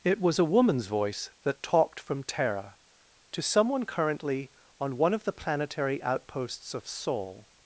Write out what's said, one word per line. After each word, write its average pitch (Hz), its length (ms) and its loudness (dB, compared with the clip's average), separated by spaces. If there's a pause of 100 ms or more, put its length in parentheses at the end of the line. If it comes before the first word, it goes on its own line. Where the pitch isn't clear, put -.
It 190 160 2
was 175 200 2
a 175 60 6
woman's 160 420 4
voice 104 420 -2 (140)
that - 180 -2
talked - 380 2
from 139 240 -6
Terra 101 520 -4 (580)
to - 80 -6
someone 233 440 2
currently 147 640 -2 (300)
on 139 180 -4
one 165 160 4
of 214 120 -4
the 202 60 -2
planetary 143 720 -4
outposts - 720 -6
of 120 140 -10
Sol. 104 580 -6 (200)